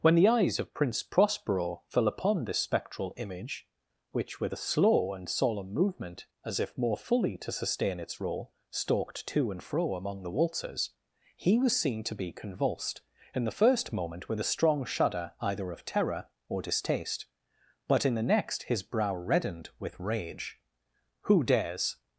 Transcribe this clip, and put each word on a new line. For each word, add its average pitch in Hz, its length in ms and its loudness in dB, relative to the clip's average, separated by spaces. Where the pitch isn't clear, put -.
When 160 140 8
the 170 120 8
eyes 220 300 4
of - 160 -4
Prince 127 300 0
Prospero 92 840 2
fell 113 200 4
upon 180 380 2
this 95 120 -2
spectral - 600 -2
image 101 500 -8
(which - 300 -4
with 101 140 -2
a - 140 -8
slow 147 460 2
and 92 160 -8
solemn 104 460 -2
movement, 92 520 -2
as 107 140 -4
if - 180 -4
more 117 180 0
fully 185 420 0
to - 140 -6
sustain 98 460 -2
its - 220 -10
role, 92 320 -4
stalked - 560 -2
to 127 240 0
and 92 100 -6
fro 143 360 -2
among 98 260 -6
the 90 80 -4
waltzers) 123 600 -2
he 214 220 2
was 254 180 2
seen 110 280 -2
to 113 100 -4
be 92 160 -4
convulsed, - 680 -4
in 127 80 0
the 113 80 0
first 233 420 2
moment 87 380 -4
with 107 100 -2
a 107 60 -2
strong 147 400 2
shudder 95 560 0
either 98 320 -2
of - 140 -12
terror 98 400 -2
or 95 140 -2
distaste; - 640 -4
but, 135 180 4
in 127 100 2
the 110 80 0
next, 190 400 0
his 107 200 0
brow 104 320 -2
reddened 90 540 -2
with 95 180 -6
rage. 90 600 -6
"Who 175 240 4
dares?" 98 500 0